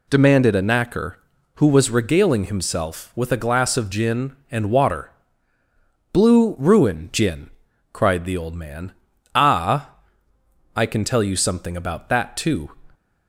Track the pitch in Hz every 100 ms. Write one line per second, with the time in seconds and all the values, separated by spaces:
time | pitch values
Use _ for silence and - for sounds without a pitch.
0 | _ 139 139 139 123 98 98 120 120 -
1 | 85 - _ _ _ - 151 139 127 117
2 | 113 165 202 117 92 101 - 90 80 -
3 | - - 127 123 117 123 123 - 107 98
4 | 113 117 135 - _ 113 104 123 135 80
5 | - _ _ _ _ _ _ _ _ _
6 | _ 165 226 233 226 - 143 214 120 80
7 | 82 - 104 73 71 - _ _ _ -
8 | 104 90 87 90 82 85 78 73 92 _
9 | _ _ _ 123 143 101 87 139 - _
10 | _ _ _ _ _ _ _ - 113 113
11 | 101 123 104 95 - 90 92 87 87 80
12 | - 123 - - 160 117 73 - - _
13 | _ _